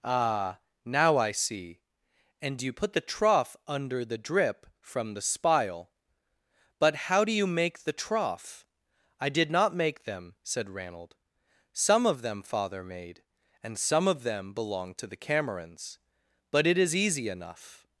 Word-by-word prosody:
"Ah, 110 -7 0 0.2
now 150 +5 +5
I 110 - +2
see. 90 -5 -3 0.6
And 135 -2 -5
you 130 0 -4
put 210 +6 -5
the - - +2
trough 215 -1 +2
under 135 -4 -4
the 115 -1 -6
drip 110 - 0
from 110 -2 -6
the 100 - -10
spile. 100 - +1 0.9
But 155 0 +5
how 185 +7 +3
do 225 - -1
you 205 -2 +2
make 170 -1 0
the 155 - -3
trough?" 220 +7 -4 0.5
"I 140 - -1
did 160 +2 +2
not 180 +2 +4
make 160 -4 -1
them," 90 -4 -10
said 100 - -4
Ranald. 90 -3 -13 0.6
"Some 220 +4 +5
of 185 - +2
them 105 -5 -6
father 95 -1 -5
made, 90 -1 -14 0.4
and 110 -1 -10
some 155 - +3
of 185 -10 +2
them 100 -5 -5
belong 95 -4 -6
to - - -8
the - - -14
Camerons. 95 - -4 0.5
But 150 +3 +4
it 175 +1 +5
is 180 -3 +4
easy 180 - +2
enough. 90 -3 -13
125 Hz, 155 wpm, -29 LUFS, 100-165 Hz, 0.9 s, now